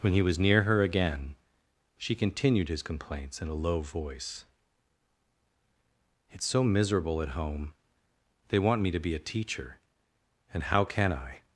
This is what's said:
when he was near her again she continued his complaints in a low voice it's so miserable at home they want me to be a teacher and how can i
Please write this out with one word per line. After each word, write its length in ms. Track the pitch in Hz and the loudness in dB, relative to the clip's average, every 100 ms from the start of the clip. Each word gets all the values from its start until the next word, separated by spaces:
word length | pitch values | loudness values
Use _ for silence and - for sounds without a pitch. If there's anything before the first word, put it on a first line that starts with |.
when 120 | 104 | 4
he 100 | 95 | 4
was 160 | 90 82 | 2 4
near 240 | 98 104 | 6 6
her 180 | 101 107 | 6 2
again 540 | 98 95 87 71 69 - _ _ _ _ _ | 2 2 0 -2 -8 -14 _ _ _ _ _
she 200 | _ - | _ -6
continued 540 | 117 101 - 139 110 80 | 0 -2 2 2 2 0
his 120 | 80 | -4
complaints 580 | - 76 - 71 69 - | -6 -8 -6 -8 -8 -8
in 80 | 80 | -6
a 60 | |
low 280 | 78 82 85 | -2 -2 -2
voice 640 | 73 85 76 65 - - - _ _ _ _ _ _ _ _ _ _ _ _ _ _ _ _ _ _ | -4 -8 -8 -10 -12 -14 -18 _ _ _ _ _ _ _ _ _ _ _ _ _ _ _ _ _ _
it's 140 | - | -8
so 180 | - 127 | -2 2
miserable 580 | 127 98 101 98 80 80 | 2 2 2 0 0 -2
at 80 | 78 | -2
home 460 | 85 78 76 73 _ _ _ _ _ _ _ _ | -4 -4 -4 -8 _ _ _ _ _ _ _ _
they 100 | 101 | 2
want 240 | 101 117 | 2 2
me 80 | 95 | 0
to 80 | 87 | -2
be 140 | 85 | -2
a 60 | 78 | -4
teacher 600 | - 113 107 - 65 - _ _ _ _ _ _ _ | -4 -6 -6 -8 -10 -18 _ _ _ _ _ _ _
and 120 | - | -6
how 220 | - 101 | 2 2
can 280 | 101 - 98 | 2 2 2
i 280 | 71 65 - _ | 0 -6 -14 _